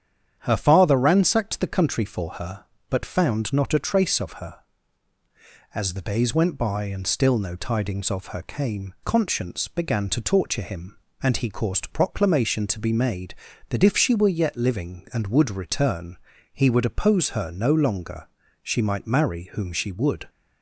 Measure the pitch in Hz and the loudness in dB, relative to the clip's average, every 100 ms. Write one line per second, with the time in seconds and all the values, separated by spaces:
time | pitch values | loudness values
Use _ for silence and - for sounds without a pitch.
0 | _ _ _ _ - 113 - 165 175 135 | _ _ _ _ -2 2 6 6 6 4
1 | 135 190 185 226 202 - 175 - 165 - | 6 4 4 0 -2 -4 -2 2 2 0
2 | 104 - 82 - 90 98 _ _ _ 123 | -4 -4 -6 -6 -10 -10 _ _ _ -4
3 | - - 160 107 110 139 135 151 - 196 | 0 2 2 2 0 -2 2 0 2 0
4 | 190 - 90 - 85 - _ _ _ _ | 0 -2 -6 -8 -14 -14 _ _ _ _
5 | _ _ _ _ - - _ - 98 92 | _ _ _ _ -20 -20 _ -6 -6 -6
6 | 98 104 120 151 175 147 113 101 101 95 | -4 0 2 2 0 0 -4 -2 -4 -6
7 | 92 - 131 120 95 87 - 113 101 98 | -6 0 2 2 -2 -6 -2 -2 -2 -4
8 | - 95 - 90 - - 135 104 98 - | -4 -6 -6 -10 -8 -6 -4 -4 -8 -8
9 | - 233 202 - 87 - - - 165 107 | 0 0 0 -4 -6 -6 -6 -4 0 0
10 | 98 - - 196 - - 95 90 90 _ | 0 -2 2 2 2 -4 -4 -8 -8 _
11 | _ _ 135 120 113 - 104 92 - - | _ _ 0 0 -2 -2 -2 -2 -6 -2
12 | 180 - 196 156 113 - 104 110 113 113 | -2 2 2 4 0 -2 -4 -2 0 0
13 | 127 92 92 - - - - 120 202 - | 0 -2 -10 -14 -18 -20 -6 4 4 4
14 | - 226 208 165 165 120 123 113 85 92 | 0 2 2 2 -2 0 0 0 -6 -12
15 | - 120 101 123 135 95 87 - 143 85 | -6 -4 2 2 2 0 -6 0 0 0
16 | 85 87 - _ _ - 135 120 113 - | -8 -14 -20 _ _ 2 4 4 0 2
17 | 208 202 - 117 82 87 120 160 143 98 | 2 2 0 -4 -6 -2 0 2 2 -2
18 | 85 80 - _ _ _ - - 107 101 | -6 -12 -14 _ _ _ -6 -2 0 -2
19 | 107 127 147 87 92 - 92 85 104 90 | 0 0 0 -4 -8 -6 -4 -4 -6 -2
20 | 139 95 - _ _ _ | -2 -2 -10 _ _ _